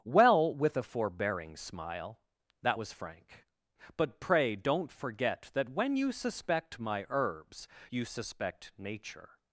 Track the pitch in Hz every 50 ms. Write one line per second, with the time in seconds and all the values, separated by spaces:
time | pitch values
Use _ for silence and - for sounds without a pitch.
0 | _ 110 131 196 233 254 214 165 156 165 151 139 143 151 - 139 120 - - 120
1 | 110 101 90 90 104 101 101 90 80 80 78 - - - - 90 80 85 85 87
2 | 85 101 117 _ _ _ _ _ _ _ _ _ - 120 110 113 107 - - -
3 | - 85 80 80 _ _ - - _ _ _ _ _ _ _ _ - - _ -
4 | 160 135 - _ - - 185 160 139 117 107 101 98 139 143 180 175 - - -
5 | - 127 110 101 127 113 92 - - - - 135 135 127 131 175 233 277 277 269
6 | 269 269 233 - - 247 - - - - 170 160 - _ - - 117 110 104 101
7 | 95 - 131 139 131 101 82 78 78 _ - - - _ - - - - 123 123
8 | 117 - - 123 110 - - - 107 90 - _ - - _ - 98 101 110 104
9 | - - - 85 85 - - _ _ _